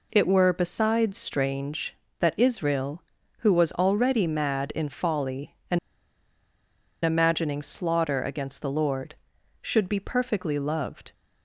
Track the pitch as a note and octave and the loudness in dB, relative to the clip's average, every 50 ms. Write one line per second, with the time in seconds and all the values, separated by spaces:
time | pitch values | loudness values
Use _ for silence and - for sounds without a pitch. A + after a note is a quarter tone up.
0 | _ _ - G#3 F#3+ F3 F#3+ F#3+ F#3 F#3 F3 - F3+ - - - G#3+ G#3+ A3+ A#3 | _ _ 2 2 4 4 4 4 4 4 4 2 -2 -2 0 -2 0 0 2 2
1 | A3+ G3+ F#3+ - - - - C#3+ C3+ C#3 C3+ C#3 C#3 C#3+ D3+ - - - - _ | 0 0 0 -6 -6 -4 -2 -2 -2 0 -2 -4 -6 -6 -6 -8 -8 -10 -12 _
2 | _ _ _ _ - E3 - - A#3+ C4 A#3 - D#3+ D3 C#3+ C3+ C3+ C#3 E3 F3+ | _ _ _ _ 0 0 2 4 2 2 2 0 -2 0 0 0 -2 -4 -6 -10
3 | _ _ _ _ _ _ _ _ - G#3+ F3+ E3+ E3+ D#3 - - F#3 F#3+ G3+ G#3 | _ _ _ _ _ _ _ _ 2 4 6 6 4 4 2 2 2 2 2 2
4 | A#3+ C4 C4 A#3 F#3 D#3+ D#3 D#3 D3+ C#3+ C#3 C3+ C#3 C#3 - - D3+ C#3+ - - | 2 2 2 2 2 2 0 0 0 0 0 -2 -2 -2 -2 -4 -4 -4 -4 -2
5 | - E3+ D#3 D3 C#3 C3+ C3 C3+ D3 - _ _ _ _ F3 F3 _ _ _ _ | -2 0 0 0 -2 -2 -4 -6 -8 -10 _ _ _ _ -2 -2 _ _ _ _
6 | _ _ _ _ _ _ _ _ _ _ _ _ _ _ _ _ _ _ _ _ | _ _ _ _ _ _ _ _ _ _ _ _ _ _ _ _ _ _ _ _
7 | - E3 E3 E3 E3 E3 D#3+ - E3 D3+ C#3+ D3 C#3+ - - - F3+ E3 E3 E3+ | -2 0 2 2 2 2 2 0 -2 -2 -2 -4 -6 -6 -6 -4 -2 0 2 2
8 | E3 - C#3 C3 - - C#3 D3 C#3 C#3 - - - C#3 C#3 D3+ D#3 D3 C3+ C3+ | 0 0 -2 -2 -2 -4 -4 -6 -6 -6 -6 -6 -6 -4 -2 0 0 0 0 -2
9 | C3+ - - _ _ _ _ _ _ _ _ _ - - - A3+ F#3+ F3+ G#3 G3 | -6 -8 -14 _ _ _ _ _ _ _ _ _ -10 0 0 0 2 2 -4 -4
10 | - - - B3 B3 - A3 F#3 - E3 D3 D3 C#3 D3 D#3 D#3+ C3 E2+ - - | -4 -2 -2 -2 0 0 -4 -4 -2 -2 -2 -2 -2 -2 -2 -2 -4 -4 -8 -12
11 | - - _ _ _ _ _ _ | -20 -20 _ _ _ _ _ _